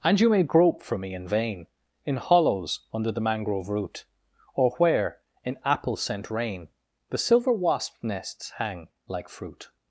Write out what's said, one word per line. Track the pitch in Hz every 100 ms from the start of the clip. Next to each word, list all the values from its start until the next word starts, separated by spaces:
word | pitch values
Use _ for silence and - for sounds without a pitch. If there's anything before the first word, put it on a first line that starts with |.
And | 160 190
you | 226
may | 208
grope | 156 160 175 -
for | - 104
me | 95
in | 92 90
vain | 107 113 92 85 _ _ _
In | - 135
hollows | - 175 151 98 82 - _
under | 113 110
the | 110
mangrove | 110 110 107 98 95
root, | 104 98 - _ _ _ _ _
Or | - 127 -
where, | 170 131 95 - _ _
in | - -
apple | 139 143 -
scent | 110 - 101 92
rain, | 110 117 92 82 _ _ _ _
The | 127
silver | - 240 247
wasp | 220 175 147 - _
nests | 117 95 - - - -
hang | 110 90 82 _ -
like | 90 -
fruit. | - 90 - - _ _